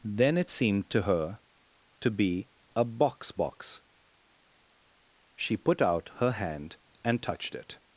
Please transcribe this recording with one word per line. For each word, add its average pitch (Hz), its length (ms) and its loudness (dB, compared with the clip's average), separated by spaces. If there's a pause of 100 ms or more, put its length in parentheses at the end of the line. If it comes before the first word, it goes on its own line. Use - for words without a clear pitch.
Then 117 320 2
it 175 160 0
seemed 101 420 2
to 104 120 2
her 87 360 0 (600)
to 120 120 0
be 98 360 0 (280)
a 117 100 2
box 117 480 -2
box. - 500 -6 (1500)
She - 220 -2
put - 260 2
out 85 360 0
her 123 140 2
hand 80 440 -6 (280)
and 117 160 2
touched - 360 -6
it. - 220 -16 (180)